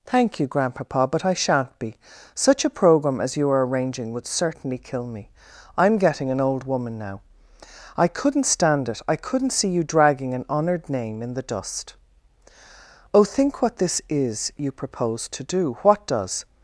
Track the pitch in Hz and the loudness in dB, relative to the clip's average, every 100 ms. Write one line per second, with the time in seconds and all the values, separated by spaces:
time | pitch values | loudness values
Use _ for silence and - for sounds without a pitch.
0 | - 254 233 - 139 143 131 - - 135 | 0 2 2 0 -2 0 -2 -4 -4 0
1 | 131 160 185 180 - 147 127 _ 113 - | 2 2 0 0 2 2 0 _ -10 -10
2 | - - - - - 277 302 - 185 160 | -20 -20 -16 0 2 2 0 4 6 6
3 | 143 127 127 151 143 135 127 131 131 131 | 4 -2 -4 0 2 2 2 0 -2 -6
4 | 113 120 - - 170 156 135 127 - 127 | -8 -8 -6 -4 -4 -4 -8 -8 -6 -8
5 | 123 110 - _ - - - - 190 220 | -8 -12 -14 _ -20 -20 -10 2 2 4
6 | 185 143 131 131 135 131 131 131 120 113 | 2 2 -2 0 0 -2 -4 -4 -4 -8
7 | 104 98 _ _ _ _ - - - - | -10 -12 _ _ _ _ -20 -20 -14 0
8 | 175 - 285 277 262 - 165 147 117 107 | 0 2 0 0 0 2 4 2 0 -4
9 | - 156 - 262 262 - 202 175 160 160 | -4 -4 -2 -2 0 0 0 0 2 4
10 | 151 135 131 127 - 147 165 175 165 135 | 4 4 -4 -6 -2 -2 0 -4 -4 -6
11 | 110 110 120 127 131 104 - - - - | -4 -6 -6 -8 -6 -6 -6 -12 -14 -20
12 | _ _ _ _ - - - - - - | _ _ _ _ -20 -20 -20 -20 -20 -20
13 | _ 202 208 - 277 - 226 - 180 - | _ 4 4 2 0 2 -2 0 -2 -2
14 | - 147 127 104 - - 143 - 135 - | -4 -2 -2 -4 -8 -6 -8 -6 -12 -4
15 | 117 113 - - 135 185 160 117 202 202 | -4 -4 -8 -12 -4 -2 -2 2 2 2
16 | - 120 92 - - _ | 0 -4 -4 -8 -12 _